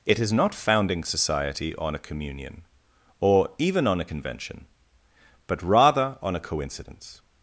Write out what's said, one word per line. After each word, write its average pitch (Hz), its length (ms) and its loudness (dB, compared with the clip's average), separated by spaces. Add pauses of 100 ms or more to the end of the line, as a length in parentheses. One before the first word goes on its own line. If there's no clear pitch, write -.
It 127 140 2
is 107 140 0
not 165 220 2
founding 95 480 2
society 76 720 -2
on 78 180 -4
a 73 60 -8
communion, 71 640 -10 (560)
or 98 300 4 (100)
even 180 260 2
on 92 160 2
a 80 40 -4
convention, - 640 -10 (800)
but 87 160 -2
rather 131 640 4
on 92 140 -2
a 80 80 -6
coincidence. - 760 -10 (220)